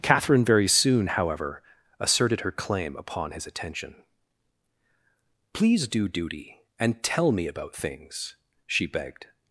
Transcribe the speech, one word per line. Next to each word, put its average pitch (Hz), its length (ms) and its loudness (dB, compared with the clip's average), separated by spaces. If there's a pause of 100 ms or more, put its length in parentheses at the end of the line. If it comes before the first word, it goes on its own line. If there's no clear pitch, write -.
Catherine 139 440 4
very 107 220 6
soon, 117 420 4
however, 76 540 -4 (380)
asserted 113 420 0
her 92 100 -4
claim 87 440 -4
upon 78 360 -8
his 78 140 -12
attention. - 580 -12 (1500)
"Please 214 360 2
do 107 200 0
duty 82 540 -8 (180)
and 117 240 0
tell 165 280 2
me 87 160 0
about 76 280 -8
things," - 640 -10 (300)
she - 200 -2
begged. 69 400 -8 (240)